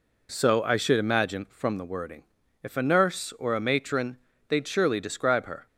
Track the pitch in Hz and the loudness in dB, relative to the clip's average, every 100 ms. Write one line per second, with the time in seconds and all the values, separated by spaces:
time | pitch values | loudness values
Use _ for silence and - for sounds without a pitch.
0 | _ _ _ - 127 110 107 117 - 123 | _ _ _ 2 4 4 2 -2 2 2
1 | 107 117 104 98 95 _ 123 101 87 92 | 4 2 2 -4 -10 _ -4 -4 -6 -8
2 | 82 76 _ _ _ _ - 135 131 175 | -8 -14 _ _ _ _ -8 -4 2 4
3 | 185 - - - 120 113 113 139 - 135 | 4 -2 -12 -6 -2 0 0 0 0 -2
4 | 123 123 _ _ _ 151 143 - 175 107 | -2 -8 _ _ _ -2 0 0 2 0
5 | 98 - 127 123 98 82 - | -4 -2 0 0 -2 -14 -16